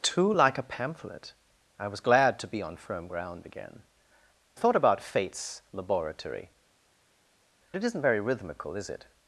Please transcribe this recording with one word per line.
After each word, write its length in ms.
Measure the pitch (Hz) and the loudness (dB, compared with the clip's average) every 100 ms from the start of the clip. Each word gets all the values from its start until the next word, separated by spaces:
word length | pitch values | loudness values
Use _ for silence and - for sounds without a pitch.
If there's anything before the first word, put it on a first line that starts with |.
"Too 320 | - - 196 | 0 2 4
like 240 | 196 135 135 | 6 4 4
a 60 | |
pamphlet," 720 | - - 127 165 98 87 - _ _ _ _ - | -8 -6 -6 -6 -12 -14 -16 _ _ _ _ -10
I 100 | 104 | -8
was 120 | 101 | -2
glad 400 | - 123 135 - | 6 8 6 2
to 80 | 101 | -8
be 140 | 110 | -8
on 160 | 82 85 | -8 -10
firm 280 | - 92 87 | -8 -8 -6
ground 380 | 87 90 87 | -8 -8 -10
again. 380 | - - - - - _ _ _ _ _ _ - | -14 -14 -14 -18 -20 _ _ _ _ _ _ 0
"thought 180 | 233 | 2
about 260 | 214 135 98 | 6 4 4
'Fate's 640 | - - 95 - - - _ | 0 -2 -2 -6 -12 -12 _
Laboratory,' 800 | 95 90 95 78 - 78 53 - _ _ _ _ _ _ _ _ _ _ _ _ 185 | -12 -2 0 0 -8 -10 -10 -12 _ _ _ _ _ _ _ _ _ _ _ _ -4
it 80 | |
isn't 180 | 233 180 | -4 0
very 160 | 135 107 | 2 2
rhythmical, 560 | 107 123 92 73 - | 0 -4 -4 -10 -8
is 160 | 95 92 | -8 -8
it?" 160 | - - _ | -12 -14 _